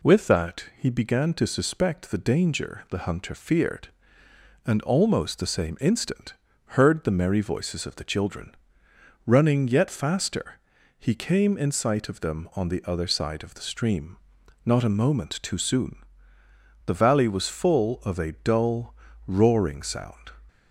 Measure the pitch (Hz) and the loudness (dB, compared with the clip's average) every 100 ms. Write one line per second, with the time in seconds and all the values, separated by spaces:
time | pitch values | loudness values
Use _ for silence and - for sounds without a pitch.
0 | 135 214 - 90 85 - - - 131 123 | 6 4 6 2 2 -10 -18 -4 -2 -2
1 | 113 123 156 165 107 - - - 180 - | 0 0 0 0 -2 -2 -6 -2 -2 -2
2 | - 98 101 143 180 139 - - - 87 | -6 -4 0 2 2 0 -6 -12 -10 -8
3 | - 85 - - - 165 - - - _ | -4 -6 -8 -14 -2 0 0 -4 -14 _
4 | _ _ - - - - - 107 - 127 | _ _ -20 -20 -20 -10 -2 0 2 2
5 | 220 139 73 - 87 - 80 82 151 233 | 4 2 -2 -6 -6 -4 -6 -2 0 0
6 | - - - - _ _ _ - 139 160 | -4 -10 -12 -20 _ _ _ 4 6 4
7 | - 92 90 104 101 62 - - - - | 0 0 2 0 0 -6 -6 -10 -12 -12
8 | - 101 98 - - - _ _ _ _ | -6 -2 -2 -6 -18 -20 _ _ _ _
9 | - _ - 123 156 143 131 131 190 - | -20 _ 4 6 6 2 2 2 0 -2
10 | 139 190 - - - - _ _ _ _ | -2 -2 -4 -6 -10 -20 _ _ _ _
11 | - 107 - 185 208 202 143 - 117 107 | -4 -4 0 2 2 0 -2 -2 -2 -2
12 | - 98 82 78 87 - 90 90 - 87 | -4 -6 -4 -6 -8 -4 -2 -2 -4 -4
13 | 85 - 76 78 85 - - - 117 92 | -2 -2 -4 -6 -14 -14 -12 -4 -2 -2
14 | 78 92 - _ - _ 113 120 120 101 | -4 -18 -20 _ -20 _ 0 2 2 0
15 | 123 143 76 - - 104 - 131 92 - | 0 0 -4 -10 -8 -6 -2 -2 -2 -10
16 | - - - _ _ - _ - - 87 | -20 -20 -20 _ _ -20 _ -12 -6 4
17 | 113 143 120 95 - - 180 151 107 123 | 4 6 4 0 -4 -2 2 2 0 -4
18 | 104 87 80 76 - 113 117 117 117 - | -6 -4 -4 -4 0 0 0 -2 -8 -16
19 | - - - 95 113 113 85 71 - - | -20 -18 -4 4 6 6 0 -4 -10 -10
20 | 50 - - - - _ _ | -12 -18 -20 -20 -20 _ _